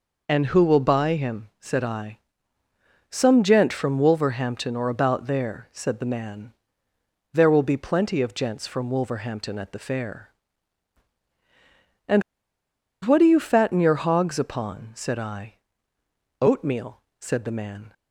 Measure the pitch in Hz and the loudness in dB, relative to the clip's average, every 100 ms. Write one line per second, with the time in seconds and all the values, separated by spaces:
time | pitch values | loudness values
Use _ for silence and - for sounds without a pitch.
0 | _ _ - 147 139 180 170 151 135 139 | _ _ -2 0 2 2 4 4 4 2
1 | 151 165 131 110 104 _ - 135 120 110 | 0 -2 -4 -6 -12 _ -6 -4 -4 -8
2 | 107 110 _ _ _ _ _ _ _ _ | -10 -16 _ _ _ _ _ _ _ _
3 | _ - 254 262 190 214 147 - 143 135 | _ 2 6 6 6 6 4 0 -2 2
4 | 147 165 143 123 123 120 127 120 123 120 | 4 4 0 -2 -6 -6 -6 -4 -4 0
5 | 135 127 120 139 120 98 - - - 117 | 0 0 -2 -4 -4 -8 -16 -8 -6 -4
6 | 123 117 113 104 113 _ _ _ _ _ | -6 -6 -8 -14 -18 _ _ _ _ _
7 | _ _ _ 151 160 151 139 139 - 170 | _ _ _ 2 4 4 2 -4 -2 -2
8 | 202 165 123 - 123 107 - 131 123 131 | 0 -2 -2 -4 -6 -6 -10 -8 -4 -4
9 | 127 117 113 107 - 104 98 - - 131 | -4 -6 -8 -8 -8 -10 -10 -12 -8 -6
10 | 113 - - _ _ _ _ _ _ _ | -6 -12 -20 _ _ _ _ _ _ _
11 | _ _ _ _ _ _ _ _ _ _ | _ _ _ _ _ _ _ _ _ _
12 | - 208 - _ _ _ _ _ _ _ | 0 0 0 _ _ _ _ _ _ _
13 | 202 294 330 320 - 226 220 180 170 147 | 2 6 6 6 4 2 2 2 2 2
14 | 160 170 180 147 135 127 107 104 110 113 | 0 0 0 -4 -6 -6 -8 -10 -16 -10
15 | - 117 110 104 110 _ _ _ _ _ | -6 -6 -6 -10 -14 _ _ _ _ _
16 | _ _ _ _ 135 262 151 120 120 - | _ _ _ _ 2 2 -2 -6 -8 -18
17 | _ _ - 123 110 113 104 101 107 _ | _ _ -6 -4 -4 -8 -10 -14 -18 _
18 | _ | _